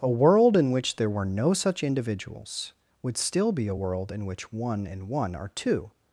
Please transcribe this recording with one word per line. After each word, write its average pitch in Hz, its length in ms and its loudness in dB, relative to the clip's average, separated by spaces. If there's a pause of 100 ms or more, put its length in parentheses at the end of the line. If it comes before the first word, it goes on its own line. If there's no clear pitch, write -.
A 127 60 0
world 196 480 6
in 139 140 4
which 127 240 -2
there 107 160 0
were 101 140 -2
no 104 280 2
such 180 300 -2
individuals 113 880 -6 (300)
would 127 140 -4
still 208 340 0
be 127 160 -2
a 98 80 -2
world 95 400 -4
in 104 120 -6
which - 280 -8
one 110 340 -4
and 95 220 -10
one 113 260 -2
are 98 220 -10
two. 160 340 -2 (220)